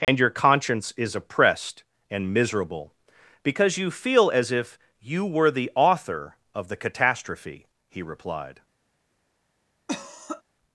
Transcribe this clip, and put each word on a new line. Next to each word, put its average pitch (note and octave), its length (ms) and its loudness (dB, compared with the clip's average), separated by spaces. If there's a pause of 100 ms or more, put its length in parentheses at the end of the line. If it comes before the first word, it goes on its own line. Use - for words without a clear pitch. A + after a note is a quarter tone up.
"And C3 160 2
your B2+ 140 4
conscience C3+ 640 2
is A#2 180 -4
oppressed - 680 0 (260)
and G2 220 -4
miserable G2 640 -2 (480)
because F3+ 360 0
you F#3 120 -2
feel B3 400 2
as B2 220 0
if A#2+ 260 -4 (220)
you E3 260 -6
were D#3+ 240 2
the B2+ 240 -4
author G#2+ 640 0 (180)
of F#2+ 140 -8
the G2+ 80 -8
catastrophe," F2+ 920 -4 (220)
he F#2 140 -12
replied. D2+ 580 -10 (2250)